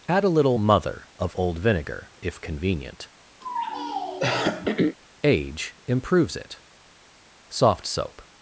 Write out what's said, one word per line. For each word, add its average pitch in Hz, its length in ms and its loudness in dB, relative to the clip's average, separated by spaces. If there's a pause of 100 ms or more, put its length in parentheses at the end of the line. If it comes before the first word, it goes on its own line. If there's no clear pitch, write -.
Add 190 160 2
a 202 60 2
little 139 280 4
"mother" 104 520 2 (120)
of 90 160 -2
old 87 240 0
vinegar 82 520 0 (100)
if - 180 -8
convenient. 78 720 -6 (2250)
Age 73 540 0 (100)
improves 127 480 2
it. - 240 -12 (880)
Soft - 380 2
Soap. - 360 -8 (180)